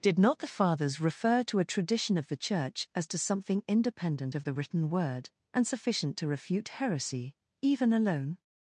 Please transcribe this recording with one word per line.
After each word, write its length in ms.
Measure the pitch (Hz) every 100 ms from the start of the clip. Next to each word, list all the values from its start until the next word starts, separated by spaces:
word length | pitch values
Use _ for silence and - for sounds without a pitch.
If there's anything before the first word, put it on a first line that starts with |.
Did 160 | 202 175
not 220 | 208 302
the 80 | 320
Fathers 520 | - 185 156 147 147
refer 440 | 160 - 226 240
to 160 | 240 202
a 60 |
tradition 520 | 175 - 170 226 - 180
of 100 | 143
the 80 |
Church 520 | 147 - 190 131 - -
as 100 | 180 165
to 100 | 170
something 440 | - 196 190 196 -
independent 680 | 214 233 - 170 139 131
of 120 | 143
the 80 | 143
written 400 | 135 139 170 156
word, 400 | 180 156 127 127 _ _
and 120 | 254 233
sufficient 500 | 240 - 208 147 -
to 100 | 151
refute 420 | 143 - 185 220
heresy, 680 | - 269 151 - 127 127 - _ _
even 300 | 277 285 240
alone? 440 | 226 214 151 135 175 _ _